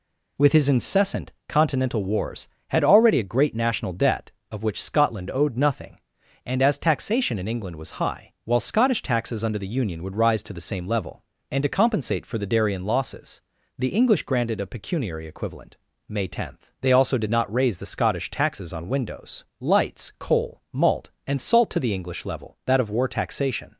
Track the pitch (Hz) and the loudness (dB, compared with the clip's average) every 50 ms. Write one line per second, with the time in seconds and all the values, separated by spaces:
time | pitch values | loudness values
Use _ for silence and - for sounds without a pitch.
0 | _ _ _ _ _ _ _ - 147 143 - 156 139 139 135 120 - - - 196 | _ _ _ _ _ _ _ 2 4 6 6 4 6 6 4 4 2 4 4 4
1 | 202 - - 101 76 - - _ _ - - 151 160 - - 131 131 127 - 110 | 4 4 0 -2 -6 -8 -14 _ _ -2 2 2 2 2 2 -2 -2 0 0 -2
2 | 98 95 107 104 82 64 62 - - _ _ _ _ _ - 156 143 139 185 220 | 0 0 0 0 0 -2 -6 -10 -12 _ _ _ _ _ 0 2 4 6 6 6
3 | 233 226 180 131 101 92 104 127 123 - - 110 113 117 110 - - 98 87 95 | 6 6 4 2 0 0 2 2 2 2 2 0 0 0 0 0 -4 -4 0 2
4 | 139 131 90 - _ - _ _ _ _ 113 101 110 110 95 - - - - 160 | 2 2 2 0 _ -16 _ _ _ _ -8 -2 -2 -2 -2 -2 -6 0 2 2
5 | 147 127 117 98 92 90 - 131 147 147 117 120 143 147 135 - 165 - - _ | 2 2 0 -6 -6 -4 0 0 0 0 2 2 0 0 0 -2 -12 -16 -16 _
6 | _ _ _ _ _ _ _ _ _ - 127 127 131 143 143 - - 170 156 - | _ _ _ _ _ _ _ _ _ -4 0 2 4 2 2 2 0 0 0 2
7 | - - 214 262 240 - 123 95 90 104 117 120 104 90 82 76 78 - - - | 0 0 0 0 0 -2 -2 -2 -2 -4 -4 -4 -6 -6 -8 -8 -8 -10 -4 -4
8 | 175 113 67 - - - _ _ _ 113 120 120 - - - 214 240 269 254 - | -4 -4 -4 -6 -14 -20 _ _ _ 0 0 2 0 0 2 2 2 2 0 -2
9 | - - 127 117 - - 120 107 107 110 107 101 98 95 113 131 127 101 85 82 | 0 0 0 0 0 -2 -4 -2 -2 -2 -2 -4 -4 -4 -2 -2 -2 -2 -2 -4
10 | 85 95 95 104 113 113 113 107 - - 98 82 - - 104 92 87 92 113 113 | -6 -6 0 2 2 4 2 0 -2 -6 -6 -4 -4 -2 -2 -4 -2 -2 -2 -2
11 | 85 - - - _ _ _ _ _ _ - 139 139 143 - - 214 240 214 160 | -2 -6 -12 -14 _ _ _ _ _ _ -4 -2 -2 -2 2 2 2 2 2 0
12 | - - 104 85 - - - 107 101 95 117 113 110 104 98 92 90 101 113 131 | 0 0 -2 -2 -2 -4 -4 -4 -2 0 2 2 2 2 0 -2 -2 0 0 0
13 | 131 - - - - - - - _ _ _ _ _ _ _ - 127 131 - 208 | 0 -2 -8 -8 -12 -14 -14 -14 _ _ _ _ _ _ _ -4 -4 -2 2 2
14 | 254 240 208 139 - - 131 123 120 110 113 95 101 - - 110 - - 185 160 | 4 4 2 2 2 0 0 0 0 0 -2 -4 -4 -6 -6 -10 -4 -4 -2 -2
15 | 123 92 80 80 80 80 - - - 95 78 69 - - - _ _ _ _ _ | -2 -2 -4 -6 -8 -10 -8 -6 -6 -6 -6 -10 -16 -18 -20 _ _ _ _ _
16 | _ - 107 104 98 90 - - 90 69 - _ _ _ _ _ - 131 127 127 | _ -6 -4 -4 -4 -4 -4 -6 -6 -6 -8 _ _ _ _ _ 2 4 4 4
17 | 135 - 135 117 107 104 113 117 113 - 104 123 135 123 98 - 101 - - - | 4 2 2 0 0 0 0 0 0 0 0 0 0 0 0 -2 -4 -6 -2 0
18 | 123 110 95 87 - - - - 143 151 - - 95 82 87 80 82 92 127 139 | 0 0 0 -2 -6 -8 -2 -2 -2 -2 -2 -6 -8 -6 -6 -6 -4 -2 -2 -2
19 | 123 85 73 65 - - - - - _ _ _ 123 143 185 202 101 - _ - | -2 -4 -8 -12 -12 -14 -14 -14 -16 _ _ _ -2 0 2 2 2 -2 _ -8
20 | - - _ _ - - 156 113 78 - - _ _ _ - 131 165 147 90 67 | -8 -8 _ _ 0 2 2 2 2 -2 -8 _ _ _ -2 2 2 2 2 0
21 | - - _ _ _ - 143 131 - - - 233 233 - - 170 131 117 101 95 | -6 -16 _ _ _ -4 -2 0 2 4 4 4 4 4 0 0 0 0 -2 -2
22 | 87 87 87 - - 101 85 78 76 - _ _ _ - 131 131 117 104 104 117 | -4 -6 -8 -6 -6 -6 -6 -6 -10 -14 _ _ _ 2 2 2 2 0 0 -2
23 | 131 131 - 117 92 - - - 139 139 120 - - - - | -2 0 -2 -4 -4 -2 -2 -2 -2 -2 -2 -6 -10 -12 -18